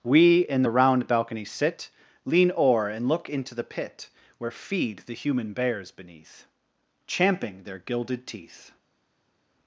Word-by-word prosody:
We 165 +7 +7
in 130 -2 +2
the 125 - +3
round 130 +1 +4
balcony 115 -2 0
sit, - - -3 0.4
Lean 180 +5 +4
o'er 115 -6 +4
and 110 +4 -3
look 160 +2 -1
into 135 -3 -6
the 120 -1 -6
pit - - -9 0.3
Where 115 0 -6
feed 115 - -4
the 120 - -8
human 125 -3 -3
bears 115 -5 -3
beneath. 85 -4 -21 0.6
Champing 180 - 0
their 95 -1 -11
gilded 120 +5 -5
teeth. 100 -9 -14
120 Hz, 145 wpm, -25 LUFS, 110-135 Hz, 0.6 s, We